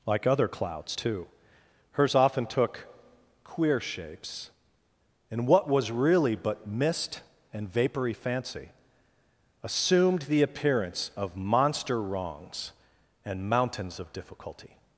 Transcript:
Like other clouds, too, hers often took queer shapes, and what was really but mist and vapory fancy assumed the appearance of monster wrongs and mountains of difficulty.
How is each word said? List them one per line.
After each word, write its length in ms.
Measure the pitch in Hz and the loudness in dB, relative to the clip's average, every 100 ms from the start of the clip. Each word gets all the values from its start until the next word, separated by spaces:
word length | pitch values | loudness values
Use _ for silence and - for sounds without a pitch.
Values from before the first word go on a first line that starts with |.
Like 200 | - 104 | 0 2
other 220 | 127 135 107 | 4 2 2
clouds, 500 | - 90 78 - | 0 -6 -6 -8
too, 320 | - 120 101 82 _ _ _ _ _ _ | -4 -4 -4 -8 _ _ _ _ _ _
hers 220 | - 139 | 0 4
often 320 | 135 135 - 117 | 6 4 2 -2
took 400 | - 117 - - - - _ _ _ | 0 0 -2 -18 -20 -20 _ _ _
queer 380 | - - 160 131 | -14 0 2 2
shapes, 680 | - - 80 82 - - - _ _ _ _ _ _ _ _ | -2 -8 -10 -12 -12 -12 -14 _ _ _ _ _ _ _ _
and 160 | 113 123 | -4 4
what 220 | 185 160 | 4 6
was 220 | 139 110 | 2 2
really 440 | 117 147 180 139 | 2 4 4 4
but 320 | 107 107 104 104 | 0 -2 -4 -6
mist 560 | 110 147 - - - - _ _ | 0 0 0 -8 -12 -18 _ _
and 160 | 107 104 | -10 -4
vapory 440 | 113 123 139 127 | 0 0 0 -4
fancy 580 | 110 123 127 123 - - _ _ _ _ _ _ _ _ _ | -4 -4 -4 -6 -12 -16 _ _ _ _ _ _ _ _ _
assumed 600 | - - - 185 185 185 | -8 -4 2 4 4 2
the 200 | 139 147 | 0 2
appearance 680 | 143 - 147 127 90 - - - | 2 2 2 2 0 -6 -10 -6
of 200 | 98 95 | -6 -4
monster 640 | 95 117 143 147 - 120 | 0 2 2 0 -4 -4
wrongs 720 | 98 95 87 73 92 - - _ _ _ _ _ | -2 -4 -6 -8 -14 -12 -14 _ _ _ _ _
and 240 | 104 92 98 | -8 -6 0
mountains 500 | 120 123 - 92 87 | 2 0 -4 -8 -10
of 140 | 87 | -12
difficulty. 680 | - - - - - - _ _ | -12 -14 -14 -14 -14 -20 _ _